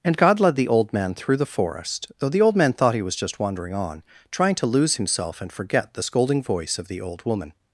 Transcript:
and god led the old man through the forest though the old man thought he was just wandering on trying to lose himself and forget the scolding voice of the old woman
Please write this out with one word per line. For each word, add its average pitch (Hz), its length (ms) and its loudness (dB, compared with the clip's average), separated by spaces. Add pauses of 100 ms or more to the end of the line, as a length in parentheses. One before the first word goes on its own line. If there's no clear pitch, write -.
and 165 140 2
god 196 220 6
led 180 160 4
the 131 120 2
old 113 260 2
man 95 200 0
through 135 240 0
the 143 80 -2
forest - 720 -6
though 139 100 -2
the 185 120 0
old 214 140 4
man 147 180 4
thought 117 220 2
he 110 80 -2
was 92 120 -4
just - 240 -6
wandering 92 360 -4
on 82 260 -6 (300)
trying 190 240 2
to - 100 -2
lose 135 300 2
himself - 460 -4
and 92 100 -8
forget 107 420 -2
the - 100 -6
scolding 131 400 0
voice 87 360 -4
of 87 100 -12
the 92 140 -8
old 87 240 -10
woman 101 260 -4 (220)